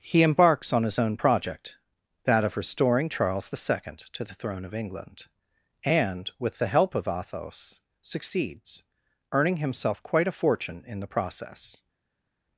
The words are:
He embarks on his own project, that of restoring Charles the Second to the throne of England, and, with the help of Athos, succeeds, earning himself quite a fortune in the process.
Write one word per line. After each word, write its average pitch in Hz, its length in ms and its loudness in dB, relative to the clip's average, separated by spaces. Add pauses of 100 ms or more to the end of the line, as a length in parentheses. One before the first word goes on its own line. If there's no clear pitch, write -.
He 165 200 4
embarks 160 500 4
on 120 80 4
his 110 180 0
own 110 200 0
project, - 640 0 (460)
that 113 200 4
of 104 120 -2
restoring 127 540 2
Charles 95 400 -2
the - 80 -4
Second - 560 -4
to - 120 -8
the - 100 -12
throne 95 320 -6
of 92 80 -10
England, 101 500 -8 (640)
and, 104 520 2
with 117 200 -4
the 120 80 2
help 151 280 2
of 104 140 -2
Athos, 85 720 -8 (220)
succeeds, - 800 -4 (500)
earning 156 240 2
himself 131 460 -2
quite 170 260 2
a 175 100 -8
fortune 104 480 0
in 104 140 -8
the 98 60 -8
process. - 760 -6 (760)